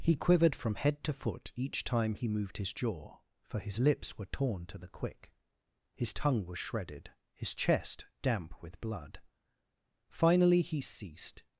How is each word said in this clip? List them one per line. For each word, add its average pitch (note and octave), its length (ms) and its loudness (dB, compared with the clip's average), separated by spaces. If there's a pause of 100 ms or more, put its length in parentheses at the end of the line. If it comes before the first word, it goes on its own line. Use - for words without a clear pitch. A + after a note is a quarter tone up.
He E3 140 4
quivered E3 400 4
from - 200 -2
head - 280 0
to D3 100 0
foot - 420 -4
each - 280 -2
time A2 320 0
he A#2 120 -4
moved G#2 300 -2
his G2 160 -4
jaw, F#2+ 460 -4 (240)
for - 160 -6
his G2 200 -2
lips - 380 2
were G2+ 80 -6
torn G2+ 420 -2
to - 120 -10
the F2 100 -12
quick. - 460 -10 (600)
His - 200 -2
tongue A#2+ 340 2
was F2 140 -8
shredded; E2+ 500 -6 (240)
his - 200 -4
chest - 500 0 (160)
damp G2+ 420 -2
with E2 200 -12
blood. F#2+ 380 -6 (920)
Finally F3 500 6
he D#3 220 -2
ceased. - 640 -4 (160)